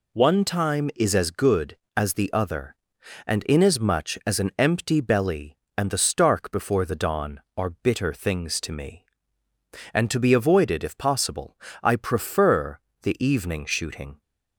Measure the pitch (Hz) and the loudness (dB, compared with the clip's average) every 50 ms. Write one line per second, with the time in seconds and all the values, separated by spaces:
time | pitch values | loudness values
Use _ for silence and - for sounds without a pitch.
0 | _ _ _ 107 123 147 180 202 202 - 175 175 165 156 147 147 147 143 - - | _ _ _ 2 4 4 4 2 0 -2 -2 -2 -2 -2 0 -2 -2 -4 -2 0
1 | 110 98 98 98 87 82 85 - 139 135 107 85 76 76 - _ _ _ _ 107 | 0 2 2 2 0 0 -2 2 2 4 4 2 0 -6 -10 _ _ _ _ -2
2 | 107 95 - - 101 - - 110 107 90 87 73 69 67 _ _ _ _ _ _ | -2 -2 0 -2 -4 -2 0 -2 -2 -2 -4 -8 -8 -12 _ _ _ _ _ _
3 | _ - - - - - 110 104 - - 143 160 185 202 165 120 110 104 87 78 | _ -20 -20 -14 -6 -2 -2 -2 2 2 4 6 6 4 4 2 0 0 0 0
4 | - - - - _ 117 95 - 98 98 _ - 127 151 175 180 - - 160 151 | -2 -8 -12 -6 _ -4 -2 0 -2 -2 _ 2 2 2 2 -2 -2 -2 -2 -2
5 | 123 - 110 101 95 95 82 76 73 76 _ _ _ _ _ - 101 98 - 92 | 2 2 0 0 2 -2 -4 -6 -10 -14 _ _ _ _ _ -4 -2 -2 0 0
6 | - - - - 175 156 113 85 - - - 98 - - 101 95 92 82 90 78 | -2 0 2 4 4 4 4 0 -2 -6 -6 -6 -2 0 0 0 0 -2 -4 -4
7 | - 82 78 76 73 73 73 - _ _ _ - 92 92 87 _ _ 123 113 - | -2 -2 -2 -4 -6 -8 -10 -14 _ _ _ -6 -6 -6 -6 _ _ -2 0 0
8 | 98 82 73 - - 104 95 90 85 78 - - - - 80 76 69 - - - | -4 -4 -6 -4 -4 -2 -2 -2 -4 -6 -6 -8 -8 -8 -10 -10 -10 -12 -16 -20
9 | _ _ _ _ _ _ _ _ _ _ _ _ _ _ - - - - - 107 | _ _ _ _ _ _ _ _ _ _ _ _ _ _ -20 -20 -20 -4 -2 -2
10 | 117 113 - 120 120 127 127 123 110 151 180 196 165 113 85 76 - 76 - - | -2 0 0 2 4 4 4 4 4 4 4 4 4 2 0 -4 -4 -8 -10 -2
11 | - 135 139 123 - - - - - - _ _ - - - - - 117 120 120 | -2 -2 0 0 -2 -4 -6 -10 -12 -14 _ _ -20 -20 -18 -2 0 0 0 0
12 | - - 123 113 - - - - 202 180 117 80 71 73 73 _ _ _ _ _ | 0 -2 -2 -2 -2 -2 2 4 4 6 4 4 0 -4 -10 _ _ _ _ _
13 | - 101 - - 127 135 143 120 87 87 82 76 71 - - - 85 76 - - | -4 -4 -2 0 0 0 0 0 -2 -4 -6 -6 -4 -6 -4 -4 -4 -8 -10 -12
14 | 69 69 69 _ _ _ _ _ _ _ _ | -14 -14 -14 _ _ _ _ _ _ _ _